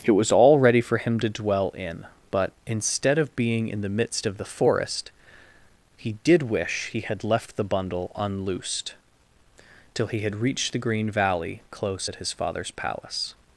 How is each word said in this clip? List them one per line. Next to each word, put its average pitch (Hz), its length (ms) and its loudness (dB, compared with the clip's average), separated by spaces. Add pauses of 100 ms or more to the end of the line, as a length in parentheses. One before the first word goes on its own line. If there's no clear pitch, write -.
It - 80 4
was 107 200 4
all 120 260 8
ready 120 240 6
for 113 160 -2
him 117 220 -2
to 113 100 0
dwell 101 460 0
in, 85 300 -10 (260)
but 95 200 0 (140)
instead 131 520 0
of 151 180 -2
being 113 320 0
in 104 140 -6
the 101 80 -4
midst 107 360 -2
of 101 120 -2
the 101 80 -8
forest, - 680 0 (840)
he 110 260 -6
did 160 200 6
wish 104 480 -2
he 113 100 -4
had 101 220 -6
left 113 320 0
the 107 80 -2
bundle 92 540 -2
unloosed 98 760 -4 (1000)
till 113 140 -2
he 107 140 -4
had 104 200 -4
reached 131 320 -2
the 127 60 -4
green 110 320 -2
valley 98 580 0
close 98 400 -4
at 101 100 -8
his - 160 -8
father's 87 400 -6
palace. - 640 -8 (220)